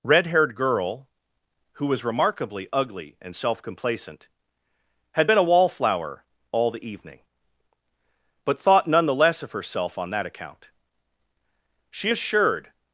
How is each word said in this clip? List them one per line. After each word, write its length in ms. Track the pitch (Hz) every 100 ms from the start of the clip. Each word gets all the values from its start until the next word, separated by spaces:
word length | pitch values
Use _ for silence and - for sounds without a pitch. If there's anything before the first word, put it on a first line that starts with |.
Red 240 | 120 160 170
haired 280 | 165 151
girl, 520 | 113 131 113 90 123 139 _ _ _ _ _ _
who 120 | -
was 180 | 143 127
remarkably 640 | 117 117 190 202 131 101 95
ugly 440 | 135 131 95 73 _
and 140 | 90
self 260 | 87 120 113
complacent, 680 | - 95 120 117 - 76 _ _ _ _ _ _ _ _ _
had 160 | - 160
been 140 | 220
a 40 |
wallflower 800 | 170 175 185 - 120 92 78 69 _ _ _
all 180 | 117 117
the 140 | 113 113
evening, 320 | 98 82 67 _ _ _ _ _ _ _ _ _ _ _ _
but 160 | - -
thought 260 | 190 190 -
none 220 | 160 160
the 80 | 135
less 260 | 160 160
of 100 | 135
herself 460 | 104 - 98 87 -
on 140 | 90
that 140 | 104 87
account. 440 | - 80 - - _ _ _ _ _ _ _ _ _ _ _ _
She 220 | - 208
assured 640 | 233 - 214 180 85 - _ _